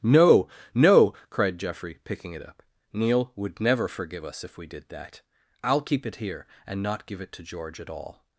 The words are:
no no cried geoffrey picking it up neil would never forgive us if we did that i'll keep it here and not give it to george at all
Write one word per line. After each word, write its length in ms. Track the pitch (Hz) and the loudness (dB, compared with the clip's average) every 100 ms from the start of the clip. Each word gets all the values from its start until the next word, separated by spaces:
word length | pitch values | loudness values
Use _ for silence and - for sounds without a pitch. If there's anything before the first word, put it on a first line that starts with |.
no 440 | 110 147 175 113 - - - | 6 6 8 6 4 -14 -6
no 400 | 117 165 190 101 - _ | 4 6 8 6 2 _
cried 280 | - 98 87 | -2 -2 -2
geoffrey 420 | 92 85 85 85 | -10 -8 -14 -14
picking 300 | - 101 87 | -10 -10 -10
it 80 | 82 | -12
up 220 | - - _ _ _ | -14 -20 _ _ _
neil 380 | 104 113 123 123 | -4 0 0 -2
would 240 | - 101 - | -6 -8 -2
never 280 | - 127 95 | -2 0 -2
forgive 380 | - 85 85 | -6 -10 -10
us 180 | 76 - | -12 -12
if 140 | - - | -14 -16
we 100 | 80 | -14
did 220 | 78 _ | -14 _
that 320 | 76 73 - _ _ _ _ | -16 -16 -20 _ _ _ _
i'll 200 | 123 147 | -2 -2
keep 240 | 143 135 120 | -2 -4 -4
it 100 | - | -8
here 300 | 104 78 - _ - | -8 -8 -14 _ -10
and 160 | 101 | -6
not 240 | 101 107 - | -6 -6 -10
give 140 | 95 | -14
it 120 | 95 | -12
to 100 | - | -16
george 360 | 85 87 80 78 | -14 -12 -12 -12
at 100 | 82 | -12
all 340 | 78 - - _ | -12 -14 -18 _